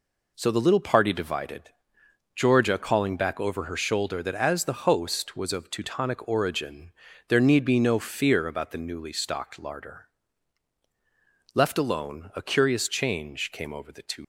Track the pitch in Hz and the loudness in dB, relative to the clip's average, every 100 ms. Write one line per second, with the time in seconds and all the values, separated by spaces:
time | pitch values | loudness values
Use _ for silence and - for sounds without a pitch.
0 | _ _ _ - 120 113 135 196 - 113 | _ _ _ -4 0 2 4 2 6 4
1 | 104 87 80 73 71 71 - _ _ _ | 6 0 -4 -6 -6 -12 -16 _ _ _
2 | _ _ _ - 127 131 107 95 - 110 | _ _ _ 0 6 6 6 0 2 2
3 | 98 90 95 - 101 98 80 87 - 104 | 2 0 -2 -2 -6 -4 -8 -6 -2 0
4 | 101 92 87 95 131 175 - 151 - 120 | -2 -4 -4 0 0 0 -4 0 2 2
5 | 85 - - - 95 92 - - 101 - | 0 -6 -8 -6 -4 -4 -6 -10 -8 -4
6 | 127 123 - 110 95 82 73 73 82 _ | -4 -4 -2 0 0 -2 -10 -14 -20 _
7 | - - _ 120 131 147 123 123 120 113 | -20 -20 _ 4 6 6 4 4 4 2
8 | - - 143 107 80 78 78 82 85 85 | -2 -2 2 2 0 -4 -6 -6 -8 -8
9 | 80 - - 71 - - 76 71 - - | -8 -8 -6 -6 -6 -10 -10 -10 -14 -18
10 | _ _ _ _ _ _ _ _ _ _ | _ _ _ _ _ _ _ _ _ _
11 | _ _ _ _ _ 123 143 - 131 85 | _ _ _ _ _ 2 4 2 0 -2
12 | 73 73 85 - - - 135 120 - - | -4 -10 -12 -12 -2 2 2 2 -2 -2
13 | 135 87 73 69 - - 76 73 71 73 | -2 -2 -6 -8 -10 -8 -10 -10 -14 -20
14 | - - | -14 -14